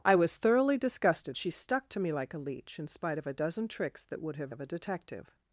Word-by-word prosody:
I 195 0 +9
was 170 -2 +5
thoroughly 260 +5 +6
disgusted 170 - +2
she 175 - -1
stuck 260 +10 -1
to 205 - -4
me 175 -4 +1
like 135 +1 -3
a - - -5
leech, 140 +1 -8
in 150 -2 -7
spite 160 -1 -3
of 155 - -7
a 140 - -2
dozen 165 +11 -2
tricks - - -5
that - - -8
would 155 -3 -5
have 145 -3 -7
of 140 - -11
a - - -6
detective. 175 +4 -7
170 Hz, 250 wpm, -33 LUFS, 150-215 Hz, -, I